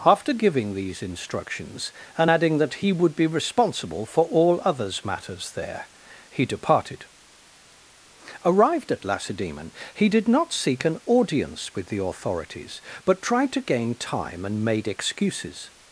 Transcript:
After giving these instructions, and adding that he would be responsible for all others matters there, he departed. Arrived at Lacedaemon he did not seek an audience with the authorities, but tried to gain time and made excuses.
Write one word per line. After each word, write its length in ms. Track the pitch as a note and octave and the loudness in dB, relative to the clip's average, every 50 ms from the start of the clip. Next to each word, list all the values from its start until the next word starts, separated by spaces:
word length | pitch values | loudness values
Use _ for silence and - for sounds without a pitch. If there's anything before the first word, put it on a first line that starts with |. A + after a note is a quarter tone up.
| - | 8
After 300 | D#3+ G3+ G3+ - - C#4 | 6 6 6 4 -2 -2
giving 400 | A3 A3 G3+ D3+ C3 G#2+ G#2 G2 | 2 2 2 2 2 -2 -2 -4
these 300 | G2 G2 F#2+ F2+ - - | -4 -6 -6 -6 -8 -8
instructions, 880 | F#2+ E2+ - - - - G2+ D#2+ - - - E2+ - - C3+ - - - - - - - | -8 -8 -10 -8 -6 -6 -6 -6 -6 -10 -10 -10 -12 -10 -10 -10 -10 -12 -16 -20 -10 0
and 140 | - E3 E3 | 2 4 4
adding 300 | E3 E3 E3 D#3+ D#3 D3 | 4 4 4 2 4 2
that 160 | D#3 D3 - | 2 0 0
he 180 | - G3 G3+ | -2 0 0
would 220 | F#3+ E3 F3+ E3 D3 | 2 4 2 2 4
be 120 | - D#3+ | 2 0
responsible 760 | D#3+ D#3+ D3+ - - - - A#3+ F#3+ - - - F2+ D2+ F2+ A2 | 2 2 -2 -2 0 2 2 2 2 0 -4 -8 -6 -6 -6 -6
for 200 | - - D#3+ E3 | 0 2 2 2
all 360 | - B3 D#3+ E3 F3 F3 F3 | 4 4 4 6 6 4 4
others 420 | - F#3+ D#3+ C3 G#2+ F#2+ F#2 - - | 2 0 0 0 -4 -6 -6 -6 -4
matters 460 | G#2 F#2 E2 - - F#2+ F2 - - | -4 -6 -6 -6 -12 -12 -10 -12 -10
there, 380 | - - E2 - - - - - - - - - - - - - | -8 -8 -8 -8 -8 -12 -12 -14 -18 -20 -20 -20 -20 -20 -20 -8
he 140 | - - C3 | -2 -2 -2
departed. 640 | - G#2+ - - - D#3 A2+ - - A#2+ - - - - - - - - - - - - - - - - - - - - - - - - - - - - - - | -2 -2 -4 2 2 2 2 2 -4 -14 -14 -16 -20 -20 -20 -20 -20 -20 -20 -20 -20 -20 -20 -20 -20 -20 -20 -20 -20 -20 -20 -20 -20 -20 -20 -20 -18 -18 0 0
Arrived 460 | F3+ F3+ G3 A3 D4 F4 D#4 - - | 4 6 6 6 6 4 0 -2 -2
at 140 | C3 - - | -4 -4 -2
Lacedaemon 680 | - G2+ F#2+ - - A2 F2 G2 E2+ D2 D2 D#2 D#2+ - - - - - | -4 -4 -4 -4 -8 -6 -6 -6 -6 -6 -10 -12 -14 -14 -16 -18 -16 0
he 140 | - G#3 | 2 2
did 200 | G#3+ F#3+ A3+ G#3+ | 4 4 4 4
not 260 | A#3 A#3 D4 E4+ - - | 4 4 4 2 0 -4
seek 320 | - - D#3 B2+ C3 - | -2 0 0 0 2 0
an 140 | D#3+ D#3+ - - | -2 -2 -2 0
audience 680 | - A#3+ B3 A#3 F3 E3 B2+ F2 D2 - - - - - | 2 4 4 4 4 0 -2 -2 -2 -6 -10 -12 -8 -8
with 140 | G2+ F#2 | -8 -6
the 160 | - A2 G2 F#2+ | -4 -4 -2 -2
authorities, 760 | F2+ E2 - - A#2 F#2 E2+ D#2 - - - - - - - - - - - - | -4 -4 -4 -4 -4 -4 -4 -6 -8 -12 -14 -14 -14 -16 -16 -16 -16 -18 -2 2
but 160 | - F#3+ F#3 | 2 2 2
tried 300 | - - A#3+ A#3+ C#4 C4+ - | 2 -2 0 0 0 0 -2
to 80 | C4+ | -6
gain 340 | B3 - D3 A#2+ A#2 A#2 A#2+ | -2 0 0 0 0 -2 -4
time 500 | - - - - A2+ D#2+ - - E2+ F#2 | -6 -6 -6 -4 -4 -4 -6 -8 -8 -6
and 180 | G2+ G#2+ G#2+ A2 | -4 -2 0 0
made 240 | A2+ A2 A2 G#2 | 2 0 0 0
excuses. 840 | G#2+ G2 - - - - - G3+ G3 - - - F2 - - - - - - - - | -4 -6 -4 -6 -6 -2 0 -2 -2 -2 -4 -10 -10 -12 -14 -18 -18 -20 -20 -20 -20